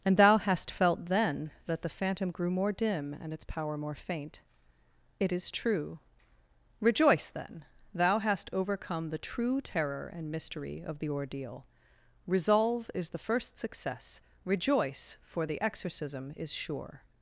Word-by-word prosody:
"And 190 -1 +5
thou 205 +1 +11
hast 190 -4 +1
felt 175 -2 +3
then 180 -5 +1 0.2
that 165 -1 -2
the 170 - -2
Phantom 190 +1 -2
grew 175 +1 -2
more 190 +3 +1
dim 185 -9 -1
and 155 +1 -8
its 155 - -9
power 150 -2 -4
more 150 0 -5
faint?" 150 0 -7 0.8
"It 190 -1 +2
is 180 0 -1
true." 175 -8 -1 0.8
"Rejoice, 235 +7 +6
then! 160 -3 -11 0.3
thou 180 +2 +5
hast 210 -4 0
overcome 185 -4 -2
the 155 - -4
true 245 - -1
terror 150 - -1
and 160 -3 -8
mystery 75 - -5
of 155 -2 -8
the 155 - -3
ordeal. 140 -2 -6 0.6
Resolve 215 +6 +4
is 175 -3 -2
the 170 - -7
first 230 +7 -1
success. - - -5 0.2
Rejoice, 195 - +2
for 165 -2 -3
the 155 - -3
exorcism 150 -10 -2
is 160 - -4
sure! - - -5
175 Hz, 150 wpm, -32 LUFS, 155-205 Hz, 0.8 s, thou